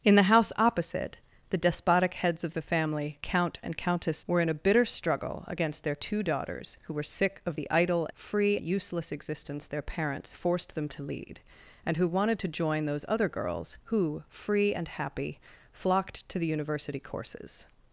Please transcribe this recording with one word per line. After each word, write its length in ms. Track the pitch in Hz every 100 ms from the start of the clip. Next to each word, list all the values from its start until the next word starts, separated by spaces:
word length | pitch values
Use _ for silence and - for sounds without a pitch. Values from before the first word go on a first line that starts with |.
In 120 | 214
the 80 | 202
house 280 | 190 226 214 -
opposite, 600 | 233 180 - - - - _ - _
the 80 | 175
despotic 560 | 175 - - 175 180
heads 280 | - 180 170
of 120 | 165
the 80 | 165
family, 560 | - 165 156 151 147 147
Count 380 | - 180 175 -
and 160 | - 160
Countess 440 | - 175 - 151 -
Were 160 | 175
in 80 | 165
a 40 |
bitter 300 | 156 196 220
struggle 600 | 233 - 170 143 - - -
against 360 | 165 160 151
their 100 | 151
two 280 | 143 - 208
daughters, 540 | 180 139 - - - -
who 100 | -
were 100 | 151
sick 380 | 151 - 196 - -
of 100 |
the 160 | 156 -
idle 380 | 165 180 175 156
free 460 | - - 208 202 202
useless 500 | 165 190 - 170 -
existence 560 | 147 - 151 - 147 -
their 140 | 151
parents 540 | - - 151 139 -
forced 400 | - 175 175 -
them 120 | - 151
to 140 | -
lead, 380 | 143 139 - - - - - -
and 140 | - 160
who 100 | 175
wanted 300 | 180 208 226
to 60 | 180
join 380 | 156 160 156
those 220 | 151 147 -
other 200 | 226 202
girls 480 | - 87 85 - -
who, 380 | - 226 165 156 -
free 460 | - - 208 202
and 120 | 185 165
happy, 520 | - 147 - 143 - - - -
flocked 560 | - 185 185 185 - -
to 80 | 185
the 100 | 165
university 520 | 156 151 151 - 135
courses. 680 | - - - - - - - _ _